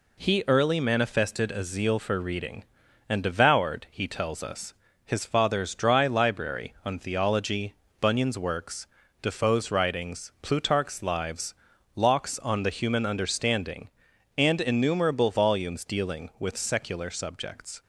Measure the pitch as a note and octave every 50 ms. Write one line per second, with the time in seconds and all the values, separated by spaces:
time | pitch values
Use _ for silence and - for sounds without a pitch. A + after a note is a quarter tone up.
0 | _ _ _ _ - F#3 G3 G3+ - - C3 C3+ C#3+ D#3 E3 E3 C#3+ A#2 A#2 A#2
1 | A#2+ - - A2+ G#2+ - - - A2+ G#2 - G2+ F#2+ F2 F#2 G2 G#2 A2 A2 A2
2 | - - G#2 F#2 F2+ F2+ F2 F2 D#2+ A#1 - - - _ _ _ _ _ _ _
3 | _ - A2 G2+ F#2 F#2+ F2 F#2+ B2 D3 D3+ A#2+ F2+ D#2+ D2+ - - _ _ -
4 | G2 D#2+ - - F2+ E2 F2+ - - - - - - - _ _ _ _ _ _
5 | _ - B2+ A2 - - - A2+ A2+ G#2+ G#2+ G2 F#2+ - - - - A2+ B2 C3
6 | C#3 C3+ A#2+ A2 A#2 A#2 G2 - E2 D2+ C2+ A#1+ A#1 - - - _ G2+ F#2+ E2+
7 | - F#2+ F2+ F#2 F#2+ G2+ G#2+ G#2+ G2+ - G#2 G2+ G2+ G2+ - _ _ _ _ _
8 | - G#2+ A2 B2 C3 C3 A#2 G2+ F2+ F2 E2 E2+ - - - - - _ _ _
9 | _ _ _ _ - G#2 - - A2+ A2 A2+ A#2 A2 - G#2 F#2+ F#2 F2+ F2 F2
10 | F2 F2 E2+ - - - _ _ - - C#3+ D3+ - - D3+ C#3+ C#3 - - -
11 | - F#2 F2 E2 E2 E2 D#2+ - - - - _ _ _ _ _ _ _ _ G2
12 | G#2+ B2 C3 C#3+ - - - - - A#2+ G#2+ G2+ G2 G2 - - B2 A#2 A#2 A#2
13 | A2+ G#2 G#2 G2 F#2+ - - - - A#2 A#2 G#2+ F2+ E2+ D#2+ - - - _ _
14 | _ _ _ _ _ _ _ - C#3 D3+ E3 E3 A#2+ B2 A#2+ A#2+ B2 C#3+ E3+ F3+
15 | E3+ D#3+ C#3 B2 A#2+ A2 - G#2+ G#2 G#2+ G#2+ G2 F2+ F2 F2 E2+ - - G2+ G2+
16 | G2 F2+ E2+ D#2 D#2+ - _ _ G#2+ F#2 - - - - B2 A2 - - F#2+ F2
17 | E2+ F2 - - - D#2+ E2+ - - G2 - - _ - - - _